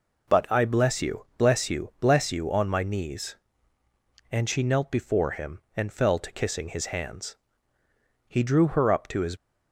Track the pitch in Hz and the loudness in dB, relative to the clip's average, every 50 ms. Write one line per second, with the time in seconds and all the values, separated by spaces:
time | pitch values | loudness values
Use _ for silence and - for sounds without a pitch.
0 | _ _ _ _ _ _ 95 92 - - 110 123 120 117 117 117 123 127 - - | _ _ _ _ _ _ 4 4 4 2 2 2 2 2 2 2 2 2 0 -2
1 | - 64 - - - _ _ - 117 120 123 - - - 85 73 - - _ _ | -4 -6 -6 -8 -12 _ _ 2 4 4 4 2 -2 -4 -4 -6 -6 -10 _ _
2 | - 123 143 139 - - 87 85 80 - - 104 104 98 95 92 92 98 104 98 | 2 4 4 4 2 -2 -4 -4 -4 0 0 0 0 0 0 -2 -2 -2 -4 -4
3 | 87 76 69 - - - - _ _ _ _ _ _ _ _ _ _ _ _ _ | -4 -6 -8 -10 -12 -12 -14 _ _ _ _ _ _ _ _ _ _ _ _ _
4 | _ _ _ - _ _ - 113 117 113 - 139 123 123 131 139 139 _ - 117 | _ _ _ -20 _ _ -4 -2 -2 -2 -2 -2 0 2 2 0 0 _ -4 -4
5 | - - 107 98 85 71 - - 76 71 80 - _ _ _ - 107 107 - - | -2 0 2 2 2 0 -2 -6 -8 -10 -10 -14 _ _ _ -6 -6 -6 -2 0
6 | 127 107 90 85 - - _ - 120 101 - - 80 82 - 85 - - - 90 | 2 2 2 0 -4 -10 _ -6 -6 -4 -4 -8 -10 -8 -8 -8 -8 -6 -6 -6
7 | 78 57 57 - - - - _ _ _ _ _ _ _ _ _ _ _ _ _ | -8 -8 -10 -14 -14 -16 -16 _ _ _ _ _ _ _ _ _ _ _ _ _
8 | _ _ _ _ _ _ - 123 120 123 135 156 170 151 - 151 135 113 95 - | _ _ _ _ _ _ -2 -2 0 2 4 4 4 4 4 2 4 4 4 2
9 | - - - 101 90 85 90 - _ _ _ _ _ _ | 0 -6 -4 -2 -2 -2 -4 -8 _ _ _ _ _ _